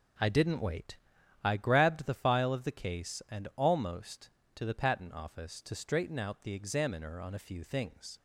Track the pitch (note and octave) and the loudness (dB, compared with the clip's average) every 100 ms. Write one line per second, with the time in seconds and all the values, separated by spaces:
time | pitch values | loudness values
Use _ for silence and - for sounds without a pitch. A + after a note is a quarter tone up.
0 | _ - G#2+ A#2+ D#3+ D#3+ G2 E2 - - | _ -2 2 4 4 2 -2 -4 -10 -18
1 | _ _ _ _ G2+ G#2 A#2+ C3 D#3+ D#3+ | _ _ _ _ 0 2 4 6 6 4
2 | - B2 B2+ B2 B2+ C3 C3 - F#2+ F2 | -6 2 4 4 2 0 -4 -4 -4 -4
3 | E2+ - - G#2+ G2 - C#3+ E3+ F#2+ F2 | -6 -10 -8 -8 -8 2 4 4 0 -4
4 | - - - _ _ - A2 - C3 B2+ | -10 -16 -18 _ _ -6 -4 0 2 0
5 | F2+ D#2+ D#2 - E2 - - G2+ - D#3 | -4 -8 -10 -10 -10 -12 -10 -10 -2 -2
6 | F3+ D3+ G2+ G2+ G#2+ G2 G2+ C#3+ D3+ E2 | 0 -4 -4 -6 -6 -6 -4 -2 0 -2
7 | D#2 F2 F2+ G2 - F2+ D#2+ C#3+ A2 - | -6 -8 -8 -10 -8 -10 -4 -4 -4 -10
8 | - - | -16 -14